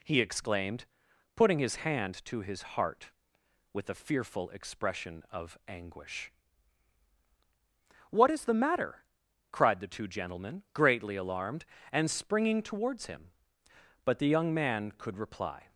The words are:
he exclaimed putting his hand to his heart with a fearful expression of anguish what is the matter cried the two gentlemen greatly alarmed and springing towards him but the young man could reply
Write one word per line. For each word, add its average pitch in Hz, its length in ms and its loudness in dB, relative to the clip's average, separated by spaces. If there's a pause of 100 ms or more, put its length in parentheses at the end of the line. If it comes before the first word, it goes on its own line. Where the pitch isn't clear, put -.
he 147 160 4
exclaimed 104 640 0 (500)
putting 196 240 6
his 127 180 0
hand 113 480 -4
to 117 160 -6
his 95 200 -8
heart - 500 -4 (640)
with 101 160 -6
a 98 60 -6
fearful 117 540 -4
expression 90 800 -6
of 85 260 -10 (100)
anguish 85 640 -14 (1800)
what 233 200 8
is 311 160 -2
the 233 80 2
matter 226 500 0 (480)
cried 107 280 6
the 98 80 -8
two 107 200 -6
gentlemen 92 560 -8 (100)
greatly 113 440 4
alarmed 95 480 -4 (280)
and 156 160 2
springing 220 540 0
towards 226 440 -6
him 80 260 -14 (720)
but 127 140 2
the 147 100 2
young 160 240 4
man 117 400 0
could 101 240 -8
reply 92 480 -6 (100)